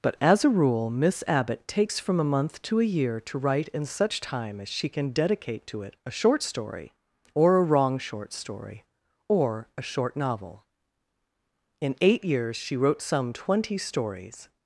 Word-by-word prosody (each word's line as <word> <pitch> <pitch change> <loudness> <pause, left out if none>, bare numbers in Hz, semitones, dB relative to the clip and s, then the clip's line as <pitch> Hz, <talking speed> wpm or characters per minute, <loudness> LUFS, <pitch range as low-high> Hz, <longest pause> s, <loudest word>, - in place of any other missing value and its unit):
But - - 0
as 185 +8 +6
a 295 - +7
rule 130 - +3
Miss 160 +10 +1
Abbott 130 -7 0
takes 210 0 0
from 185 -3 0
a - - +3
month 145 +1 -1
to 225 - 0
a - - +5
year 140 - 0
to 140 - -7
write 140 +2 0
in 150 -2 -5
such 205 +8 -1
time 115 -7 -7
as 100 - -12
she 155 - -3
can 140 -1 -3
dedicate 155 - -1
to 105 -1 -8
it 100 - -14
a 130 - -9
short 235 - +3
story, - - -6 0.4
or 170 +5 +7
a 185 - +6
wrong 135 -5 +3
short 105 -5 -9
story, - - -11 0.4
or 125 - +1
a - - -7
short 125 -1 -4
novel. 105 - -5 1.1
In 135 -3 -2
eight 195 +5 +6
years 120 -9 -1
she 140 - -5
wrote 140 +3 +2
some 135 -6 -1
twenty 200 - -1
stories. 100 - -6
140 Hz, 180 wpm, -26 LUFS, 120-180 Hz, 1.1 s, a